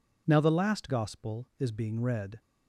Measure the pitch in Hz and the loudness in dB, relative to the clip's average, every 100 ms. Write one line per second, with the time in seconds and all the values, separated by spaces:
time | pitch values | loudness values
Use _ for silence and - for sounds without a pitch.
0 | _ _ - 151 156 160 202 208 - 127 | _ _ 4 6 6 2 0 -2 -2 -2
1 | 107 - 110 110 123 _ 127 110 110 113 | -2 -6 -8 -8 -12 _ -4 -2 -4 -2
2 | 123 117 98 110 _ _ | -2 -2 -6 -12 _ _